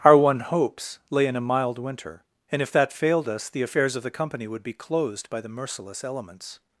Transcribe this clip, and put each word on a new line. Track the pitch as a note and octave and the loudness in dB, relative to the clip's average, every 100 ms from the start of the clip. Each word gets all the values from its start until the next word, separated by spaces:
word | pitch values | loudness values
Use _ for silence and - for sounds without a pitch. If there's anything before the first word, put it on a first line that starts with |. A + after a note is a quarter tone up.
Our | D3+ D3 | 10 10
one | C#3+ C3 | 8 2
hopes | - E3+ B2+ - - - _ | -2 0 -2 -2 -14 -16 _
lay | C#3 C#3 | 0 0
in | |
a | B2+ | -2
mild | A#2+ C3 B2+ A#2+ | -2 -2 -2 -6
winter, | C3 C3+ - E2 _ _ _ | -10 -10 -14 -18 _ _ _
and | C#3+ | -4
if | C3+ | 2
that | D#3 C#3 | 2 2
failed | - D#3+ E3 C3+ | 0 2 2 0
us | G#2+ - | -6 -6
the | C#3+ | -6
affairs | A#2+ D#3+ C3+ | -2 2 0
of | B2+ | 0
the | B2 | -8
company | - D#3 C3+ G#2+ | -6 -6 -6 -8
would | A2 | -8
be | A2 | -10
closed | A2 - D#3+ C#3+ G2+ - | -12 -4 -2 -2 -6 -8
by | A2+ | -10
the | A2 | -8
merciless | A#2 C3+ - G2 G2 | -12 -10 -12 -12 -12
elements. | C3 C3+ F2+ F#2 - - _ _ | -10 -10 -12 -16 -18 -18 _ _